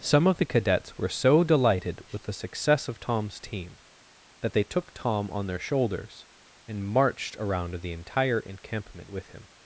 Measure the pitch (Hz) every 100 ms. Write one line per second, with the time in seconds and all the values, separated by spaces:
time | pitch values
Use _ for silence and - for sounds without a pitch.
0 | - 147 175 180 - 120 101 92 - -
1 | 104 - 131 156 165 151 123 92 90 -
2 | - 107 - - 107 - - 147 - 117
3 | - 113 107 - - 101 85 - - _
4 | _ _ _ _ 113 110 104 180 - -
5 | 123 104 104 101 98 92 - 139 120 95
6 | - - - _ _ - - 107 98 113
7 | 135 - - - 101 92 87 87 85 85
8 | 85 135 131 113 - 98 - 110 - 85
9 | 90 98 - 95 98 _